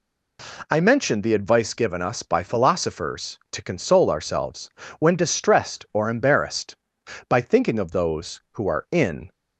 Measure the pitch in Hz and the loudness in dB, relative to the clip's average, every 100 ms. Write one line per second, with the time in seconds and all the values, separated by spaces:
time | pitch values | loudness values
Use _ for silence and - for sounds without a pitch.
0 | _ _ _ _ - - - 151 185 277 | _ _ _ _ -20 -18 -2 2 4 4
1 | - 113 110 107 101 117 110 - 113 87 | 2 -2 2 0 4 2 2 -2 -2 0
2 | 90 123 - 85 90 117 135 180 - - | -4 -6 -2 -2 0 2 2 2 -6 -6
3 | 78 65 - - _ - - 92 - 185 | -8 -6 -12 -14 _ -12 -8 -8 2 4
4 | 123 78 - 78 67 - - _ - - | 4 0 -4 -4 -4 -10 -20 _ -20 0
5 | 160 180 170 - - 190 - - - 104 | 2 2 0 0 4 4 2 -14 -6 -2
6 | 107 117 123 131 71 - - - _ _ | -2 0 2 2 0 -8 -12 -20 _ _
7 | - - - 127 - 240 240 113 87 95 | -20 -20 0 0 4 2 2 -2 -2 0
8 | 85 78 82 - _ - 95 76 - 170 | 0 -2 -8 -16 _ -6 -4 -4 -2 0
9 | 110 65 - _ _ | 0 -2 -12 _ _